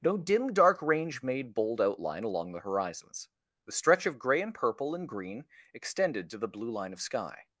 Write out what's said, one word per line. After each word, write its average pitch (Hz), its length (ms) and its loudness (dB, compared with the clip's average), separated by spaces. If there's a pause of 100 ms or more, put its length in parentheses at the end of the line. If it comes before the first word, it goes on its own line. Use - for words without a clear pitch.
No 185 140 2
dim, 208 340 2
dark 185 300 6
range 156 400 0
made 131 320 -2
bold 110 260 0
outline 92 440 2
along 90 280 -2
the 87 80 -8
horizons; 98 720 -4 (360)
the 107 60 -14
stretch 180 360 4
of 147 100 -4
gray 131 240 2
and 214 120 -6
purple 139 420 -2
and 175 120 -8
green 101 380 -8 (280)
extended 120 560 -2
to 110 100 -10
the 107 80 -2
blue 104 240 -6
line 98 220 -4
of 90 60 -14
sky. - 440 -6 (160)